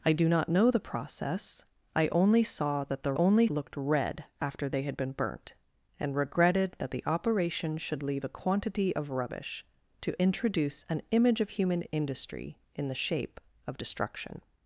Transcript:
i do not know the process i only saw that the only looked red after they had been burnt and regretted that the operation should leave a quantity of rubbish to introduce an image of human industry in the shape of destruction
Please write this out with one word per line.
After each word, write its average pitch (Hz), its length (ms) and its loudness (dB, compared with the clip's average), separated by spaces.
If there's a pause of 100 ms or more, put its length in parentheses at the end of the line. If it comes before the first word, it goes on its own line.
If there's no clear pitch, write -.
i 160 100 4
do 160 140 4
not 165 220 2
know 202 220 6
the 233 80 0
process - 840 -6 (320)
i 160 140 4
only 208 340 4
saw 147 420 0
that - 180 -4
the 139 100 0
only 202 360 6
looked 147 260 -4
red 143 480 0 (160)
after 143 280 -4
they 135 140 -2
had 139 140 -4
been 131 160 -4
burnt - 420 -6 (440)
and 139 180 -2
regretted 175 640 2
that 143 120 -6
the - 160 -6
operation 170 720 -2
should 151 240 -6
leave 139 220 -2
a - 40 -6
quantity 196 680 0
of 147 140 -4
rubbish - 560 -6 (340)
to - 200 -4
introduce 185 680 0
an 156 220 -2
image 233 300 4
of 208 100 0
human 180 340 0
industry 147 760 -4 (160)
in 143 140 -4
the 131 60 -4
shape - 460 -4 (260)
of 131 120 -8
destruction - 640 -6 (240)